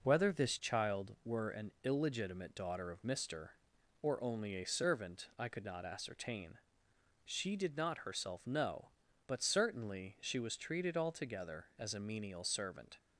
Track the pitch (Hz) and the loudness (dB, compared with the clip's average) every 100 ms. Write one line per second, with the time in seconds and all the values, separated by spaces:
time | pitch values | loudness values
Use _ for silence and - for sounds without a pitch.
0 | 131 160 202 165 131 - - 117 107 98 | 8 6 6 4 2 2 2 4 4 2
1 | 98 - 113 117 107 104 107 _ 131 143 | -2 -8 -2 0 0 -4 -8 _ 2 4
2 | 156 117 95 90 87 - 92 90 87 85 | 4 2 -2 -2 -6 -4 -2 0 -2 -4
3 | 113 131 - 80 80 - _ _ _ _ | -2 -2 -2 -6 -8 -16 _ _ _ _
4 | 151 135 123 113 104 95 90 - 170 139 | 0 2 0 0 -2 -2 -2 2 4 2
5 | 92 90 - - 120 117 101 90 90 95 | -2 -8 -14 -6 -6 -4 -6 -6 -6 -6
6 | - - - 107 85 - _ _ _ _ | -8 -6 -4 -4 -6 -14 _ _ _ _
7 | _ _ - - 190 202 180 143 165 156 | _ _ -6 -2 0 2 0 2 0 0
8 | - 90 - 87 - 143 120 76 - _ | -4 -4 -2 -4 0 2 2 0 -10 _
9 | _ _ - 131 - 196 233 127 107 95 | _ _ -4 0 4 6 4 2 -4 -4
10 | 95 - - 131 113 - - 165 180 165 | -6 -6 -2 0 0 -4 -4 -2 0 2
11 | 165 160 135 101 85 78 - - 110 104 | 0 0 -4 -2 -4 -8 -10 -6 -4 -2
12 | 104 110 101 87 90 101 98 76 58 - | -2 -2 -4 -4 -2 -2 -2 -6 -14 -20
13 | _ | _